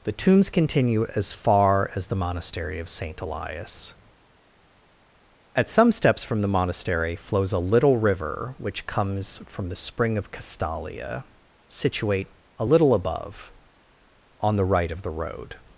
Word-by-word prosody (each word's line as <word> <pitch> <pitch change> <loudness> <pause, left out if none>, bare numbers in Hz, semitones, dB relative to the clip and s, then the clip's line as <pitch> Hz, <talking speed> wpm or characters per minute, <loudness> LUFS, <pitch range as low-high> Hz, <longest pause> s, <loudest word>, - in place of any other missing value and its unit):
The 105 - -3
tombs 190 - +5
continue 130 - +1
as 105 -1 +3
far 100 -1 +3
as 95 -2 -5
the - - -4
monastery 90 -2 -2
of 85 - -8
Saint 80 - 0
Elias. - - -4 1.6
At - - +2
some 225 +2 +7
steps 225 - +3
from 115 -5 -3
the 100 - 0
monastery 90 -3 0
flows 95 -2 -2
a 90 - 0
little 120 +9 +4
river 110 +4 -2
which 105 - -6
comes 100 -1 -1
from 95 -4 -9
the 90 - -8
spring 115 -3 0
of 100 - -9
Castalia, - - -3 0.4
situate 95 -3 -1 0.3
a 110 - -2
little 150 +3 +5
above, 90 - -4 0.9
on 105 0 +1
the 100 - +2
right 90 -3 +1
of 90 +4 -10
the - - -6
road. 80 +1 -9
100 Hz, 145 wpm, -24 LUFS, 90-115 Hz, 1.6 s, some